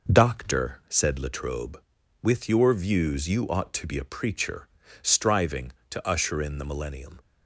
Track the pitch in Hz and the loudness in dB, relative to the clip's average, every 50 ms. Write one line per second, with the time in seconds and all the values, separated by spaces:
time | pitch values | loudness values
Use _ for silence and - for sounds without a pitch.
0 | _ - - - 117 120 113 - - - 65 65 64 64 - - _ _ - - | _ 8 8 8 8 6 2 -4 -6 -2 -2 -2 -2 -2 -6 -14 _ _ -2 0
1 | - 76 69 67 67 64 - - - 64 62 60 60 64 78 - _ _ _ _ | 2 2 0 -2 -6 -6 -6 -6 -6 -6 -6 -6 -8 -10 -12 -18 _ _ _ _
2 | _ _ _ _ - 110 123 - - - 113 113 123 127 123 98 87 101 104 90 | _ _ _ _ 0 0 0 0 0 0 4 6 6 4 4 2 0 0 2 2
3 | 80 78 71 69 71 80 98 120 117 - 82 92 - - - - - 78 71 69 | 2 2 0 -2 -2 -2 -2 -2 0 -2 -2 -2 -2 -4 -8 -8 -6 -6 -6 -6
4 | 67 - - - - 117 98 - - - - - - _ _ _ _ - - - | -6 -8 -8 -6 -4 -4 -4 -4 -6 -6 -6 -10 -14 _ _ _ _ -20 -20 -6
5 | - - - - - 110 107 98 87 76 71 67 64 62 - _ _ _ - - | 0 0 2 4 4 4 4 4 2 0 -2 -6 -6 -8 -14 _ _ _ -12 -6
6 | - 92 90 80 - - 85 76 76 73 73 71 71 71 71 71 76 73 71 67 | -4 -2 -2 0 -2 -2 -2 -2 -2 -4 -4 -6 -6 -6 -6 -6 -6 -8 -8 -12
7 | - - - - _ _ _ _ _ | -14 -16 -18 -20 _ _ _ _ _